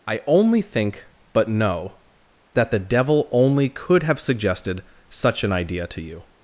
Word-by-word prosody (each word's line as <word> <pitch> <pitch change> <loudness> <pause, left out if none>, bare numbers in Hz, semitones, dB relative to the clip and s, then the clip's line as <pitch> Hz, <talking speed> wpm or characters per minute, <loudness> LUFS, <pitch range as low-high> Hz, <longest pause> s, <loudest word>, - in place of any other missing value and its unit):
"I 110 +1 -3
only 215 +9 +5
think, 105 - -4 0.3
but - - +3
know, 110 -5 -2 0.6
that - - +1
the 110 - +1
devil 125 +10 +1
only 135 +2 +3
could 180 +6 +1
have 155 -3 0
suggested 95 -6 -2 0.3
such - - 0
an 100 - 0
idea 90 -1 -3
to - - -9
you. 80 +1 -14
110 Hz, 160 wpm, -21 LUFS, 95-140 Hz, 0.6 s, only